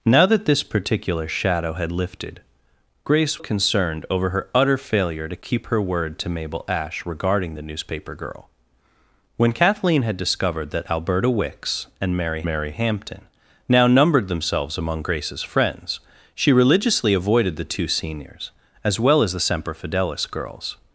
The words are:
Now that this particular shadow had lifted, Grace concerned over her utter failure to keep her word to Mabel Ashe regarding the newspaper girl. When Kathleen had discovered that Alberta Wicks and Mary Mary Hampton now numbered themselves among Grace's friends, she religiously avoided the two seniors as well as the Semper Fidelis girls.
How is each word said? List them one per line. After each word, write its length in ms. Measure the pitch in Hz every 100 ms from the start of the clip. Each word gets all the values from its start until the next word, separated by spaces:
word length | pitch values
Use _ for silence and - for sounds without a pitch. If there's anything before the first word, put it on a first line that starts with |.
Now 200 | - 131
that 200 | 185 214
this 180 | 214 147
particular 640 | - 107 - 107 - 82 80
shadow 460 | - 98 87 82
had 180 | 82 82
lifted, 500 | 87 90 - - - _ _ _ _ _ _
Grace 360 | - 156 151 -
concerned 680 | - 104 - 107 87 80 -
over 180 | 92 92
her 200 | 95 -
utter 220 | 123 135 135
failure 500 | - 107 90 78 80
to 120 | 87
keep 300 | - 117 -
her 120 | 110
word 380 | 95 87 80 78
to 100 | 90
Mabel 380 | 82 80 82 -
Ashe 380 | 87 78 - 87
regarding 480 | 78 95 101 87
the 80 | 78
newspaper 520 | 76 76 - 78 -
girl. 360 | 76 78 - - _ _ _ _ _ _ _ _ -
When 160 | 117
Kathleen 480 | 117 175 208 185 156
had 160 | 113 92
discovered 520 | 90 - 95 80 76
that 180 | 85 -
Alberta 400 | 82 82 92 123
Wicks 560 | 117 73 - - - - _
and 160 | 92
Mary 280 | 90 82 80
Mary 300 | 82 78 76
Hampton 560 | 78 117 104 - - - _ _ _ -
now 180 | 123 123
numbered 420 | 127 165 143 92
themselves 500 | 85 - 82 73 -
among 240 | 80 80
Grace's 400 | 78 80 - -
friends, 580 | - 139 107 60 - - _ - _
she 200 | - -
religiously 580 | 123 127 185 - - 110
avoided 440 | 95 95 117 98 80
the 80 |
two 240 | 82 - 82
seniors 640 | - 80 76 69 - - _ _ _
as 160 | 107 95
well 220 | 123 156
as 140 | 101
the 60 | 90
Semper 340 | - 85 80
Fidelis 520 | 78 80 90 92 73 -
girls. 520 | 80 58 50 - - _